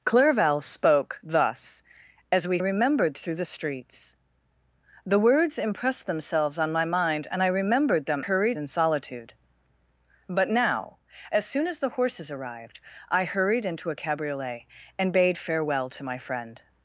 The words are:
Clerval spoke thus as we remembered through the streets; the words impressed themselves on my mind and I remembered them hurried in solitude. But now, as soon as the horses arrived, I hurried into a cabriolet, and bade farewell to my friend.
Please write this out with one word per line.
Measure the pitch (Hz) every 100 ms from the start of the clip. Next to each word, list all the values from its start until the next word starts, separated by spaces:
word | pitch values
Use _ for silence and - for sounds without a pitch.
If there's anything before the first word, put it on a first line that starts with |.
Clerval | - 240 294 247 160 147
spoke | - - 170 147 - -
thus | 160 160 120 117 - - _ - - _ _
as | 185 170
we | 180
remembered | 190 196 254 294 170 139
through | - 165
the |
streets; | 180 - 156 131 120 - - - _ _ _ _ _ _ _ - 185
the | 202
words | 226 285 330 247
impressed | 214 202 254 262 -
themselves | 160 - 160 151 151
on | 156
my | 160
mind | 165 180 170 151 147
and | 180
I | 185
remembered | 185 196 247 294 170
them | 143 143
hurried | 165 190 214 185
in | 147
solitude. | 175 160 151 - 123 117 _ _ _ _ _ _ _ _ _ -
But | 180 190
now, | 226 226 120 - - _ - -
as | 208 -
soon | 277 330
as | 330
the | 277
horses | - 247 - 147
arrived, | 139 127 117 117 - - - -
I | 180 185
hurried | 196 190 233
into | 208 165 170
a | 147
cabriolet, | 165 151 147 139 131 120 _ - - -
and | 190
bade | 185 180 180
farewell | - 160 151 135 127
to | -
my | 139 127
friend. | - 127 117 117 _ _